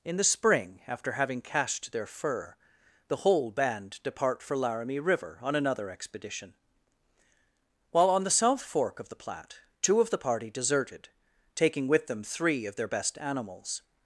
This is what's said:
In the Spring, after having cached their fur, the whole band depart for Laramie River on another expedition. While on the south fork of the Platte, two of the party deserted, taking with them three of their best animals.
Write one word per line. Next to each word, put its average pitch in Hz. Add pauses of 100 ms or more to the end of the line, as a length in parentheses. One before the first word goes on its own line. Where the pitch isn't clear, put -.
In 170
the 196
Spring, 117
after 127
having 127
cached -
their 107
fur, 117 (520)
the 143
whole 156
band 107
depart 131
for 143
Laramie 123
River 151
on 135
another 131
expedition. 98 (1400)
While 175
on 190
the 190
south 247
fork -
of 113
the -
Platte, - (220)
two 214
of 220
the 190
party 113
deserted, 127 (440)
taking 151
with 151
them 107
three 147
of 101
their 113
best 104
animals. 120 (220)